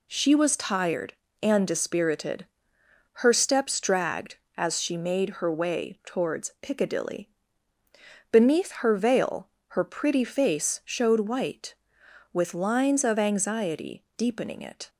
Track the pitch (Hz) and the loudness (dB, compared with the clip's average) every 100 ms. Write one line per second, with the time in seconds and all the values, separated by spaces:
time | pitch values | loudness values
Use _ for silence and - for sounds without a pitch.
0 | _ - 277 294 302 - - 190 180 151 | _ -2 4 4 4 0 -2 -2 0 -2
1 | - _ _ _ 214 208 190 165 - 170 | -6 _ _ _ 2 2 2 -2 -2 0
2 | 165 151 - - - _ _ _ _ _ | 0 -2 -6 -8 -12 _ _ _ _ _
3 | _ - 240 233 - 269 269 - - 185 | _ 2 4 4 4 2 0 -4 0 0
4 | 165 85 202 - _ - 170 - - 170 | 0 -4 -10 -20 _ -4 -2 -2 -4 -4
5 | 175 185 196 - 170 160 170 165 - - | -2 -2 -2 -2 -4 -2 -2 -4 -6 -14
6 | - - 170 147 - _ - 277 - - | -8 -4 -2 -4 -8 _ -10 -4 -2 -2
7 | - - 202 _ _ _ _ _ _ _ | -6 -10 -14 _ _ _ _ _ _ _
8 | - - _ 226 247 311 392 - 240 208 | -20 -20 _ 6 8 4 0 -2 0 2
9 | 220 262 - - - _ _ - 175 - | 2 2 2 -4 -12 _ _ -4 -4 -2
10 | 294 285 233 - 262 151 - - - - | 0 0 0 0 2 2 -2 -6 -8 -2
11 | 226 226 208 254 165 - - - _ _ | 2 2 0 -2 -4 -6 -18 -20 _ _
12 | - - _ 175 170 170 196 240 269 277 | -20 -20 _ -2 -2 -2 -2 2 2 2
13 | 254 214 208 202 196 226 190 156 67 - | 2 2 2 0 -2 -2 -4 -6 -10 -14
14 | _ - - - - - - - - | _ -4 -4 -2 -10 -10 -14 -16 -18